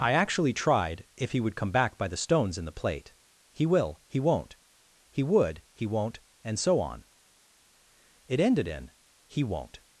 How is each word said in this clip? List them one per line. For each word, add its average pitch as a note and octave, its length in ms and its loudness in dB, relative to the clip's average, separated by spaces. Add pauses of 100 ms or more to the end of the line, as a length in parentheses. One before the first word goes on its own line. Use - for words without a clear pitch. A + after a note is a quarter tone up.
I A#2+ 120 2
actually E3 380 2
tried F#2 540 0 (100)
if - 160 -6
he C3+ 80 0
would A2 160 -2
come G2 160 -4
back B2 240 0
by G2+ 120 -4
the F2+ 100 -6
stones A2 400 0
in E2+ 80 -6
the D#2 60 -10
plate! - 420 -6 (380)
He D#3 160 -2
will, B2+ 400 0
he C3+ 120 -2
won't, C3 360 0 (560)
he - 100 -2
would, C3+ 400 2 (140)
he A2+ 100 -6
won't G#2+ 360 -4 (220)
and A2 140 -4
so F3+ 220 2
on. A#1+ 260 -6 (1200)
It B2+ 120 0
ended F3+ 280 4
in C#2 220 -8 (380)
'He - 160 -2
won't. F2 380 -6 (180)